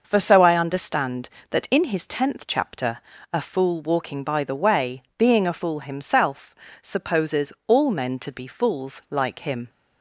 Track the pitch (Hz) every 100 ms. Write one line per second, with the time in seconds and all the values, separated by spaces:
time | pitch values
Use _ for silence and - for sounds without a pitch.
0 | _ 208 - 196 175 170 170 185 - 160
1 | 131 127 123 - _ - - 277 320 190
2 | - - 262 254 - - - - 123 117
3 | _ - - 160 - 190 185 170 147 170
4 | - 139 139 151 139 135 196 180 127 127
5 | _ _ 240 233 180 165 170 151 135 139
6 | - 269 165 139 - _ - - - 185
7 | - 165 156 147 143 - - 247 294 175
8 | 127 127 - 127 123 - 240 147 131 -
9 | _ 147 131 - 156 123 120 _ _ _